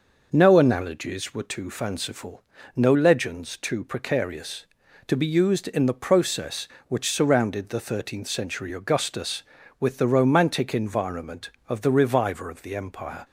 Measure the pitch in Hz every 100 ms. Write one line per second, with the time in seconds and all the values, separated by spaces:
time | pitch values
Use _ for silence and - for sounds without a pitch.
0 | _ _ _ 147 190 185 139 90 90 80
1 | - 95 - 110 101 - 92 - 110 90
2 | - - 92 - _ _ - - 123 143
3 | 165 143 95 85 82 - - 110 90 123
4 | - 139 90 78 - - _ _ _ _
5 | - 135 156 165 185 185 - 156 127 123
6 | - 185 175 - 76 - - - _ 123
7 | - - 147 131 110 101 98 95 - 104
8 | - 101 104 - 95 - 92 92 101 -
9 | - - 80 - _ - - _ 131 -
10 | 123 131 131 156 170 - 127 123 107 107
11 | 92 87 80 82 - _ - 117 139 135
12 | 131 127 104 87 90 82 92 98 95 -
13 | 78 82 -